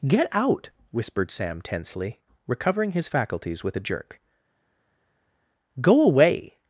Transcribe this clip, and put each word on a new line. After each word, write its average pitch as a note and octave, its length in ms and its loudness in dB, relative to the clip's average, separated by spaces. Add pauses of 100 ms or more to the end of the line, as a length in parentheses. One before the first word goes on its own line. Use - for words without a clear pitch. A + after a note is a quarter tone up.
"Get G#3+ 240 2
out!" A3+ 380 0 (220)
whispered G#2 380 -4
Sam E2+ 320 -8
tensely, F#2 580 -8 (280)
recovering F#3+ 440 -2
his E3+ 160 -4
faculties F2+ 560 -4
with - 140 -4
a - 40 -2
jerk. - 400 -8 (1600)
"Go G3+ 220 6
away!" D#3+ 560 4 (120)